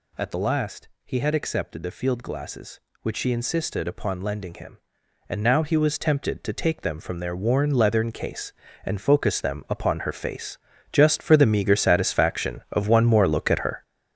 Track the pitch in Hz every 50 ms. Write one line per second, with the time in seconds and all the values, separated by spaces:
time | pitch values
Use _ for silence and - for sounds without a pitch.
0 | _ _ _ - 101 - - 90 98 117 139 139 113 98 - - - - _ _
1 | _ - 131 123 131 151 151 156 - - - 104 85 _ - 85 78 87 - -
2 | - 131 127 120 - - 76 71 69 - - - 52 - - _ _ _ _ _
3 | _ 110 107 - - 123 120 117 117 - - 165 156 - - 98 80 87 - -
4 | - 101 95 90 95 104 104 104 95 87 80 - - - - _ _ _ _ _
5 | _ _ _ _ _ _ - 101 104 117 127 151 156 - 165 156 151 151 - -
6 | - 160 143 139 - 87 71 - - - 104 - - 165 156 - - 87 76 80
7 | - - 90 87 87 87 87 92 95 113 127 139 147 147 143 123 110 104 107 113
8 | 113 117 - - - - - - - - _ _ _ - - - - - 104 101
9 | - - 147 143 - 104 - - - 71 71 73 - _ - - - 101 80 82
10 | - 80 73 - - 62 52 - - - - _ _ _ _ _ _ _ - -
11 | 147 156 - - - - 160 143 143 110 107 104 98 104 101 - - 104 87 90
12 | - - - - 82 82 - - - - 62 - _ _ - 101 101 104 113 113
13 | 117 117 117 110 98 82 76 78 - - - - - - - - _ _ _ _
14 | _ _ _